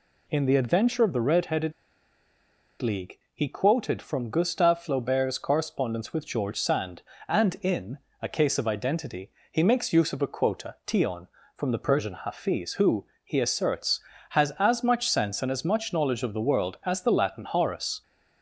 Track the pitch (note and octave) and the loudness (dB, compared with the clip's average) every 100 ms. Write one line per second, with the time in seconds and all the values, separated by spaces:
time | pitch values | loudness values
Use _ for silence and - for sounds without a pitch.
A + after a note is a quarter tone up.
0 | _ _ _ D3 C3+ C3+ B2 F3+ A#3+ - | _ _ _ 0 4 4 4 4 4 4
1 | G#3+ B2 A#2 F3 F3 D#3+ D#3 - _ _ | 2 4 4 2 2 -2 -2 -6 _ _
2 | _ _ _ _ _ _ _ _ A#2+ G2 | _ _ _ _ _ _ _ _ -2 -2
3 | F2+ - _ - C#3+ - G3 A#3+ - A#2 | -6 -16 _ -6 -6 2 4 4 0 -6
4 | - C3+ A#2 D3+ F3 - E3+ E3+ - C3+ | -4 -4 -2 -2 -2 2 2 2 -2 -2
5 | A#2+ C3 C3 B2+ - D3+ - - A#2+ A2+ | 0 0 0 -4 0 0 0 -4 -2 -2
6 | G#2+ D#3+ - A#2 G2+ - - C#3+ F#2 F2 | -4 -6 -2 -2 -2 -2 -2 -2 -2 -10
7 | _ - - E3+ G#3+ - F#3 D3+ F#2+ C#3+ | _ -20 -2 2 2 0 -2 -2 -4 -10
8 | _ _ - - D3 - A2+ G#2+ B2 D#3+ | _ _ -6 0 2 2 0 0 -2 -2
9 | B2+ F#2 - _ _ - F3 B3 - E3 | -4 -10 -12 _ _ 2 4 2 4 2
10 | D#3 C3+ C#3 - B2+ B2 - - - G#3+ | 2 -2 -4 2 0 0 -10 -12 -2 0
11 | A#2 F2 F2+ _ _ _ C3+ A#2+ - C3+ | 0 -2 -12 _ _ _ -2 0 2 0
12 | G#2 F#2 - - - C3+ E2+ - G3 G#2+ | 0 -6 -10 -6 -2 -2 -4 2 2 2
13 | - _ _ C#3 A#2+ - E3+ F2 - - | -4 _ _ -2 -2 -2 -2 -2 -4 -6
14 | - - - - D3 - G#3 A#3+ A#3+ A#3+ | -8 -20 -2 0 0 2 0 2 0 0
15 | - - G#2 G2+ C3 C3+ E3 A3 - E3 | 0 0 -2 -2 -4 -2 0 -2 -2 -2
16 | C#3+ A#2 A#2+ G#2 A#2+ B2+ F#2 - - F#3 | 0 0 -2 -2 0 2 0 -4 -4 -2
17 | A#3+ D#3 G2 - G2+ F3 D3 E2+ - - | 2 2 2 -2 -4 0 0 -2 -6 -8
18 | _ _ _ _ | _ _ _ _